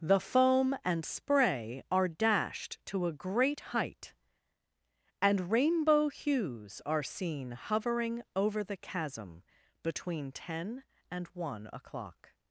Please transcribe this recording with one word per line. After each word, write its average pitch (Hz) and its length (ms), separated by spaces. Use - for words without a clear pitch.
The 185 160
foam 262 640
and 165 220
spray 139 840
are 185 160
dashed 170 800
to 185 200
a 170 80
great 226 460
height, - 560
and 196 300
rainbow 302 580
hues 143 800
are 151 160
seen 143 480
hovering 233 720
over 208 280
the 196 140
chasm 107 680
between 160 480
ten 180 540
and 180 160
one 127 440
o'clock. - 600